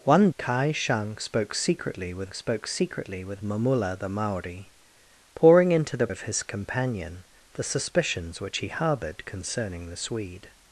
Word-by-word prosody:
One 175 +8 +8
Kai 130 +4 +1
Shang 110 -8 -1
spoke 110 -1 -2
secretly 95 - -1
with 95 +1 -9
spoke 110 +3 -4
secretly 100 - -3
with 100 +2 -10
Momulla 105 -2 0
the 100 - -5
Maori, 95 -2 -5 0.6
pouring 175 +2 +9
into 155 -3 +2
the 120 -3 +1
of 95 - -7
his - - -1
companion 100 -5 -5 0.3
the - - -5
suspicions 85 -2 -1
which - - -3
he - - -5
harboured - - -2
concerning 90 -3 -6
the 85 - -13
Swede. 105 -3 -7
105 Hz, 145 wpm, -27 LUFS, 95-130 Hz, 0.6 s, pouring